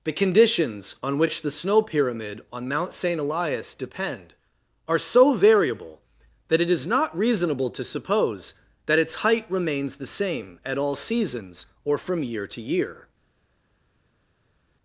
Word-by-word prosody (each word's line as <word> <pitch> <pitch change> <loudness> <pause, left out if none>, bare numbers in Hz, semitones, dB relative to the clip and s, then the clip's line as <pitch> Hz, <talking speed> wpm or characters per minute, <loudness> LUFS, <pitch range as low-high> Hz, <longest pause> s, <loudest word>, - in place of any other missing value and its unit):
The 155 - -3
conditions 175 - +3
on 140 +1 -3
which 160 +1 +2
the 150 -2 -4
snow 195 +9 +4
pyramid 120 - -3
on 125 +1 -8
mount 160 +6 -3
Saint 175 -2 0
Elias 155 +2 -3
depend - - -8 0.5
are 165 +1 +2
so 250 - +6
variable 420 +5 +3 0.5
that 160 0 +2
it 170 +1 +1
is 175 - +2
not 260 - 0
reasonable 175 - 0
to - - -6
suppose - - -1 0.3
that 155 - +3
its 160 0 +2
height 225 +1 +1
remains 150 -8 -3
the 135 -2 -7
same 130 - +1
at 135 0 -4
all 140 0 -2
seasons 120 - -1 0.2
or 145 0 0
from 175 +1 -4
year 110 -6 -6
to - - -9
year. - - -4
160 Hz, 145 wpm, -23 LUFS, 135-195 Hz, 0.5 s, so